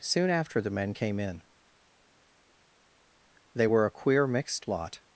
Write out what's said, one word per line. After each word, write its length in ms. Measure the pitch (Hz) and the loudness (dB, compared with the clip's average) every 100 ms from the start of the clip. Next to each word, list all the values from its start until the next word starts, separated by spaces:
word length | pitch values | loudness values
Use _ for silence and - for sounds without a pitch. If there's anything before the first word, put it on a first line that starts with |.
Soon 300 | - - 185 | -2 0 2
after, 300 | 170 156 117 | 0 0 -2
the 100 | 104 | -2
men 240 | 101 98 | -2 -4
came 260 | 101 107 101 | -2 -2 -2
in. 240 | 101 90 _ _ _ _ _ _ _ _ _ _ _ _ _ _ _ _ _ _ _ _ _ | -4 -8 _ _ _ _ _ _ _ _ _ _ _ _ _ _ _ _ _ _ _ _ _
They 140 | 120 | 0
were 200 | 113 113 | 4 4
a 60 | 107 | 2
queer, 340 | - 139 135 | 0 2 2
mixed 400 | 135 123 - - | 2 0 -4 -8
lot. 360 | - 92 82 - _ | -4 -6 -6 -12 _